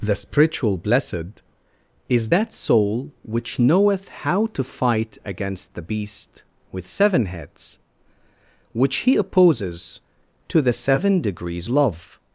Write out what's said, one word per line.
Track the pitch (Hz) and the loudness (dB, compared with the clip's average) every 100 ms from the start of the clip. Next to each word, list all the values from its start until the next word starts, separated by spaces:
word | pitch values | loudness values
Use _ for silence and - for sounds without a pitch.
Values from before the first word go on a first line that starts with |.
The | 104 | 0
spiritual | 95 - 143 156 - 113 92 | -2 0 2 2 2 -2 -2
Blessed | 104 127 - 90 85 - _ _ _ _ _ _ _ | 0 0 0 -6 -8 -14 _ _ _ _ _ _ _
is | 123 113 | 0 2
that | 175 226 | 0 0
soul | - - 120 101 113 143 _ | -6 2 2 2 -2 -6 _
which | - 113 - - | -6 -4 -4 2
knoweth | 123 180 202 190 - - | 4 4 4 0 -6 -8
how | 143 185 220 | -2 0 0
to | - | -2
fight | 127 - 123 113 113 - | -6 -2 0 0 -2 -6
against | 107 90 98 95 - | -12 -6 -4 -4 -8
the | - | -10
beast | 82 107 101 - - - _ _ _ | -6 -4 -4 -8 -12 -18 _ _ _
with | 92 - | -10 -6
seven | - 202 180 | 0 2 2
heads,{ | 92 90 73 - - - _ _ _ _ _ _ _ _ _ | -2 -6 -12 -8 -8 -8 _ _ _ _ _ _ _ _ _
which | 113 135 - | -2 0 2
he | - 262 | 2 2
opposes | 180 - 180 135 95 85 - - _ _ _ _ - | 2 4 6 4 -4 -6 -10 -14 _ _ _ _ -2
to | 160 | 0
the | 127 | 2
seven | 117 - 135 196 190 | 0 0 2 2 2
degrees | 117 90 90 87 92 | 0 -4 -6 -6 -2
love. | 135 131 80 - - _ | 2 2 -2 -16 -20 _